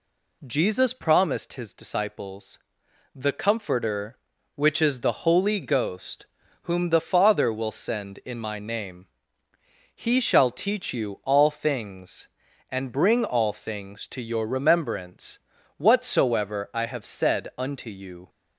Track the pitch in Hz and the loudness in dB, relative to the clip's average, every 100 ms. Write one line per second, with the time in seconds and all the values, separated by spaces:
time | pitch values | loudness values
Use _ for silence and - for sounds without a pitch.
0 | _ _ _ _ 135 139 190 214 254 - | _ _ _ _ -4 0 2 2 0 0
1 | - 160 185 123 - - 113 - 107 113 | 4 4 4 0 -4 -8 -10 -8 -4 -2
2 | 104 - 98 98 - - _ _ _ _ | -4 -6 -10 -10 -14 -18 _ _ _ _
3 | _ 139 139 - 196 220 - 127 113 104 | _ -4 -4 2 2 2 0 0 0 -2
4 | 107 - _ _ _ - 151 - 156 127 | -6 -12 _ _ _ 0 2 4 0 2
5 | 123 - 165 175 196 214 135 139 110 92 | -2 2 4 4 4 -2 0 0 0 -4
6 | - - - _ _ _ - 175 175 160 | -8 -8 -12 _ _ _ -4 -2 2 2
7 | - 180 208 170 123 110 110 - - 110 | 4 4 6 4 2 0 -2 -2 -4 -4
8 | 98 98 - 120 110 104 104 117 98 90 | -6 -10 -8 -6 -6 -6 -6 -6 -6 -12
9 | - _ _ _ _ _ _ _ _ _ | -20 _ _ _ _ _ _ _ _ _
10 | 233 254 - 165 131 - 196 208 - 123 | 0 2 4 4 4 0 -4 -2 -2 -2
11 | 104 98 - 143 151 - 151 135 104 95 | -4 -6 0 4 4 2 -2 -2 -6 -12
12 | 90 - - _ _ _ _ 131 131 127 | -12 -12 -12 _ _ _ _ -6 -4 0
13 | 185 240 233 120 110 - - 104 98 104 | 2 2 0 0 0 -2 -6 -6 -8 -10
14 | - - 113 113 110 131 147 170 131 101 | -10 -8 -4 -2 -2 0 2 2 2 -4
15 | 90 - - - _ _ _ _ 160 247 | -6 -8 -8 -8 _ _ _ _ 4 4
16 | - 180 131 113 101 104 101 117 117 123 | 4 2 4 2 0 -4 -4 -4 -4 -6
17 | - - 151 107 98 - 131 139 117 98 | -6 0 0 0 -4 -6 -6 -4 -8 -10
18 | 95 87 92 _ _ | -10 -12 -16 _ _